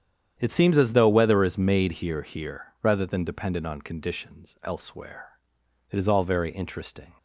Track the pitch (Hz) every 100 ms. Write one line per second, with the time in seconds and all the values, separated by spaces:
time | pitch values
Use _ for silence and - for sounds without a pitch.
0 | _ _ _ _ 120 - 175 151 123 120
1 | 110 110 110 104 95 98 95 98 92 82
2 | 85 78 - 82 76 67 - _ 110 101
3 | 95 92 87 - 98 87 80 73 - 82
4 | 87 - - 80 85 _ 87 85 - -
5 | - - - _ _ _ _ _ _ 101
6 | 95 101 90 90 82 85 82 - - -
7 | 87 _